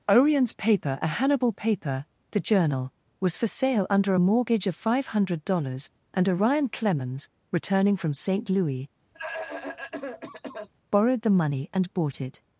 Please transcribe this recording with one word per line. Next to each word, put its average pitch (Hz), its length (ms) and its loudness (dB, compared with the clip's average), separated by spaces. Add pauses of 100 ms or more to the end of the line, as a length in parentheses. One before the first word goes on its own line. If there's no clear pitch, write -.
ORION'S 269 440 4
PAPER 190 480 0
A 165 60 -2
Hannibal 254 440 0
paper, 151 540 -2 (260)
the 196 80 0
"Journal," 143 520 2 (280)
was 185 180 0
for - 80 0
sale 247 440 0
under 196 260 2
a 185 40 4
mortgage 214 500 2
of 170 80 -2
five 247 320 -2
hundred 185 360 -2
dollars, 135 460 -2 (240)
and 185 160 2
Orion 240 400 2
Clemens, 135 600 -4 (220)
returning 196 440 2
from 151 180 -2
Saint 190 340 -2
Louis, 147 420 -2 (2000)
borrowed 226 320 2
the 226 80 0
money 147 440 2
and 185 200 0
bought 151 280 -2
it. 131 200 -10 (180)